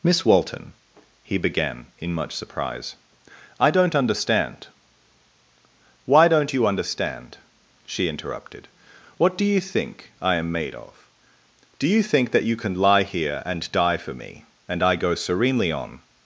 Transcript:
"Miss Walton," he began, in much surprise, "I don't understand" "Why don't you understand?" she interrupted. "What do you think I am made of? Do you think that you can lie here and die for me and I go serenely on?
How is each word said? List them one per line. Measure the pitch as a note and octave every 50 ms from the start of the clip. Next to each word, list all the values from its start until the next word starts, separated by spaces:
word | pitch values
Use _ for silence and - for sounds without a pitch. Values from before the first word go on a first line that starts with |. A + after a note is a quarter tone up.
| -
"Miss | E3+ F3 - -
Walton," | A2+ G2 F2+ - - - - - - - _ _ _ _ - _ _ _ _
he | _ - G2+
began, | F#2 E2+ F2+ D2+ E2 D#2 C#2+ B1 A#1+ A#1+ - _ _
in | F2+ F2 E2+
much | E2 D2+ C#2+ -
surprise, | - - - - - C#2+ C2 A#1+ B1 - - - _ _ _ _ _ _ - - - - - _ _
"I | B2 D3+
don't | E3 F#3 F3+ F3 -
understand" | C#3+ C3 A2 G2+ - - - A2+ G2+ D#2 A#1+ - - - - _ _ _ _ _ _ _ _ _ _ _ _ _ _ _ _ _ _ _ _ _ _ _ _ _ _ _
"Why | - C3 D3+ E3
don't | E3+ E3 D3+ D3 C#3 -
you | C3 A2+
understand?" | G#2 G2+ F#2 E2+ - - - F#2+ D2+ C2 A#1+ B1 B1 - - _ _ _ _ _ _ _ _ _
she | - - - F#2+ E2
interrupted. | D#2 D2 - C#2+ B1 - - - - - - - _ _ _ - - - - - -
"What | _ D#3+ F#3 F#3
do | - G3+
you | G3+ G3+ F#3+
think | - - - G#2+ D2+ - - - - - _ _
I | - F#2 F2+
am | E2+ E2 E2+
made | E2+ E2+ D#2 C2+ -
of? | A#1 A1 - - - - _ _ _ _ _ _ _ _ _ _ _ _ _ _
Do | _ C#3
you | E3 G3+ A3+
think | G#3 - - C3+ B2+ A#2
that | - A2+ -
you | A2+ A#2
can | A2+ - G#2 F#2
lie | F2+ G2 G2 G2+ G2+ G2
here | - - F2 D#2 D2 D2 C#2 -
and | F2 F2+ E2+ D#2 -
die | - F#2 F2 F2 F2
for | E2 - D#2+ C#2+
me | B1 A1+ G1+ G1+ - - _ _ _ _
and | - F#2 E2+
I | F2+ F#2 F2+
go | E2+ F#2 F2 E2+
serenely | - - - F2+ F#2+ A#2 C3 C3 A#2+ G2+ E2
on? | D#2 C#2 B1 G#1 A#1+ - _ _ _ _ _